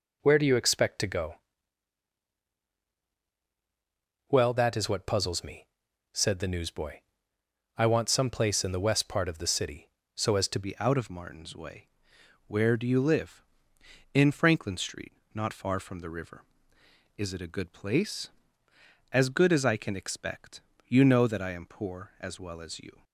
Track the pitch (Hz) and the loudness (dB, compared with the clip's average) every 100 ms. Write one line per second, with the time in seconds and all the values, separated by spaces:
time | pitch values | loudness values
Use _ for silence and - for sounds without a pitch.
0 | _ _ 143 147 147 123 - - 113 - | _ _ 4 4 6 2 2 2 0 0
1 | 101 92 78 - _ _ _ _ _ _ | -4 -4 -6 -10 _ _ _ _ _ _
2 | _ _ _ _ _ _ _ _ _ _ | _ _ _ _ _ _ _ _ _ _
3 | _ _ _ _ _ _ _ _ _ _ | _ _ _ _ _ _ _ _ _ _
4 | _ _ _ 135 120 123 120 110 101 95 | _ _ _ 4 4 2 0 0 -2 -4
5 | - 110 92 85 76 - _ _ _ _ | -2 -2 -2 -6 -8 -16 _ _ _ _
6 | _ - - 92 95 90 80 - 76 - | _ -4 -2 -2 -4 -4 -6 -8 -10 -10
7 | _ _ _ _ _ _ _ - 117 113 | _ _ _ _ _ _ _ -2 2 2
8 | 110 - 131 - 110 95 95 92 104 104 | 0 0 -2 0 0 0 -2 0 0 0
9 | - 101 90 82 87 - 85 76 _ _ | -2 -4 -4 -4 -4 -4 -4 -10 _ _
10 | _ - - 98 92 98 98 - 110 139 | _ -4 2 2 0 -4 -6 -2 0 0
11 | 110 90 87 78 82 - 80 - _ _ | -2 -12 -14 -16 -16 -14 -14 -16 _ _
12 | _ _ _ _ _ 104 113 117 123 127 | _ _ _ _ _ 2 2 2 2 2
13 | 139 147 82 - _ _ _ _ - - | 4 0 -2 -16 _ _ _ _ -20 -20
14 | _ 139 143 - 165 160 104 92 - - | _ 4 4 6 4 4 0 -6 -8 -10
15 | - _ _ 110 107 - 98 95 - 92 | -16 _ _ -6 -6 -6 -4 -4 -6 -12
16 | 85 82 78 - _ _ _ _ _ _ | -10 -10 -12 -18 _ _ _ _ _ _
17 | _ - 101 92 87 98 90 - 98 135 | _ -8 -6 -6 -8 -6 -8 -8 -2 0
18 | 214 - - _ _ _ _ _ - _ | 0 -8 -12 _ _ _ _ _ -20 _
19 | _ 127 131 131 180 160 131 107 - 95 | _ 2 2 4 4 4 2 0 -4 -6
20 | - - 92 - - - _ _ _ 123 | -8 -8 -8 -10 -16 -20 _ _ _ 6
21 | 135 123 120 104 92 87 87 - 101 90 | 8 6 4 0 -6 -8 -12 -10 -8 -8
22 | 90 _ 92 90 90 82 80 - - - | -16 _ -12 -10 -12 -12 -12 -14 -16 -20
23 | _ | _